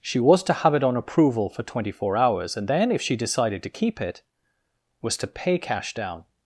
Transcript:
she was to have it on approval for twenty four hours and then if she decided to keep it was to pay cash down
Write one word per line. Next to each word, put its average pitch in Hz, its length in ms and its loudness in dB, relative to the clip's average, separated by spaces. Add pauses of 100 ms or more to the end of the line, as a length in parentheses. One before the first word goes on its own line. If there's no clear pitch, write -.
she - 160 -2
was 151 240 8
to 190 100 0
have 151 200 4
it 143 100 2
on 127 140 2
approval 117 500 2
for - 140 -8
twenty 107 300 -6
four 101 260 -2
hours 117 400 0
and 104 100 -6
then 185 240 0
if - 120 -2
she 135 120 0
decided 110 460 -2
to - 80 -10
keep - 320 -4
it - 220 -8 (760)
was 113 180 -4
to - 100 -6
pay - 320 -2
cash - 340 -6
down 90 320 -10 (200)